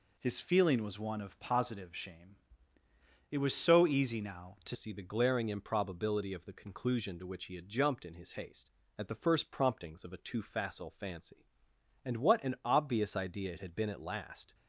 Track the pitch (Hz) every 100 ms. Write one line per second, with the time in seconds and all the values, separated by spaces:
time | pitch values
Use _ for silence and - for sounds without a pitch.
0 | _ _ 127 - - 180 175 127 107 98
1 | 110 107 98 - - 123 123 101 90 -
2 | - 82 90 101 _ - _ _ _ _
3 | _ _ _ 143 139 - - 170 160 139
4 | 131 113 104 90 90 95 - 120 110 101
5 | 92 110 123 127 113 101 - 107 98 87
6 | 107 104 101 92 - - 101 - 127 123
7 | 104 87 90 92 - 90 92 113 147 131
8 | 87 82 78 - 87 - - _ _ -
9 | 107 - 165 160 - - 131 123 80 80
10 | 90 90 - 117 - 113 98 - 82 -
11 | 98 85 - - _ _ _ _ _ _
12 | 131 117 143 233 135 - 120 135 147 117
13 | 104 98 92 98 95 85 95 87 104 78
14 | 80 101 - - - _